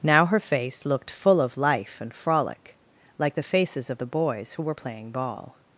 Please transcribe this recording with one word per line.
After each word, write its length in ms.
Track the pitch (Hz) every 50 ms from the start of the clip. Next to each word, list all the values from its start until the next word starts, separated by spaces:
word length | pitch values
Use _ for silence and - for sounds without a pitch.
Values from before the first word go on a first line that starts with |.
| 147
Now 220 | 156 151 156 170
her 140 | 170 208 214
face 460 | - - 151 131 120 127 - - -
looked 260 | 143 139 - - -
full 280 | - - - 196 190 170
of 180 | 135 120 -
life 420 | 131 139 147 143 110 - - - -
and 120 | 117 113 -
frolic, 640 | - - 160 160 156 135 71 58 _ _ - _ _ _ _ _ _ _ _ _
like 200 | - 147 147 -
the 80 | 165
faces 480 | 143 - - 185 185 - - 139 123 -
of 80 | 127
the 100 | - 127
boys 460 | 123 - 156 165 151 117 107 107 -
who 100 | - -
were 120 | 160 156
playing 400 | 151 - - 131 113 110 110 113
ball. 460 | 113 127 131 123 107 - - - - _ _ _ _